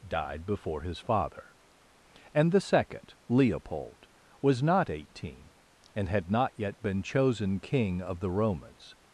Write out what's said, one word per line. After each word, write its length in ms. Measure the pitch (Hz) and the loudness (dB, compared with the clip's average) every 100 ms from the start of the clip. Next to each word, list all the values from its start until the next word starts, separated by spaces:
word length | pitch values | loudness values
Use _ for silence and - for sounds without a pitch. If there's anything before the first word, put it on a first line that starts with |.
| 92 | -6
died 380 | 85 71 76 | -6 -4 -8
before 360 | 87 101 90 76 | -6 -6 -4 -6
his 180 | 82 85 | -8 -10
father, 580 | - 107 76 - - - _ _ _ _ _ - - | -2 0 0 -6 -20 -20 _ _ _ _ _ -20 -4
and 180 | 151 165 | 2 4
the 80 | 190 | 4
second, 560 | - 160 110 - - - - | 4 2 2 -8 -14 -20 0
Leopold, 800 | 120 127 73 - 78 62 - - _ _ - | 4 4 2 -4 -8 -8 -16 -20 _ _ 0
was 220 | 139 123 | 2 4
not 260 | 147 190 151 | 4 2 0
eighteen, 600 | 78 76 - 82 65 - _ _ _ - 110 | -6 -10 -14 -14 -14 -20 _ _ _ -10 -6
and 120 | 95 | 0
had 220 | 104 85 | -2 0
not 240 | 110 127 - | 0 0 -2
yet 260 | 101 - | -6 -4
been 200 | 104 98 | -2 -2
chosen 580 | - 135 131 113 98 95 | 0 2 2 2 -2 -2
King 420 | - 139 104 90 | -2 0 0 -2
of 180 | 90 90 | -4 -4
the 100 | 98 | -2
Romans. 680 | 92 110 82 - - - - _ | 0 0 0 -8 -20 -20 -20 _